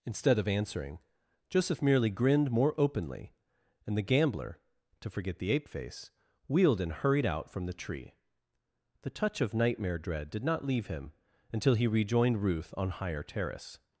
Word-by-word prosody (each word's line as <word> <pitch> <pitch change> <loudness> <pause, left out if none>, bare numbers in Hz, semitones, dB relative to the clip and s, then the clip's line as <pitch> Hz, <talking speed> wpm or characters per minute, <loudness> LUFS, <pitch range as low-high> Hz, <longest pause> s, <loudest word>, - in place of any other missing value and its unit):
Instead 120 +1 +3
of 105 - -2
answering, 100 -8 -2 0.5
Joseph 185 -3 +1
merely 135 -5 +5
grinned 135 +7 +3
more 130 +6 +3
openly, 140 - -1 0.5
and 105 0 -3
the - - +2
gambler, 135 +4 +1 0.4
to - - -8
forget - - -6
the - - -1
ape - - +1
face, - - -10 0.4
wheeled 145 - +5
and 85 -3 -3
hurried 140 - +2
out 80 -3 -2
from 95 -2 -6
the 90 - -5
tree. 90 - -9 0.9
The - - -6
touch 210 -7 -2
of 115 -4 0
nightmare 110 -6 +1
dread 80 -2 -6
did 105 +8 -6
not 160 -1 0
leave 125 -6 -1
him 70 -4 -8 0.4
until 125 +4 +3
he 120 +1 +3
rejoined 110 0 +2
Ruth 85 -4 -1
on 95 -1 -1
higher 85 -5 -5
terrace. - - -7
110 Hz, 165 wpm, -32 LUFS, 90-135 Hz, 0.9 s, merely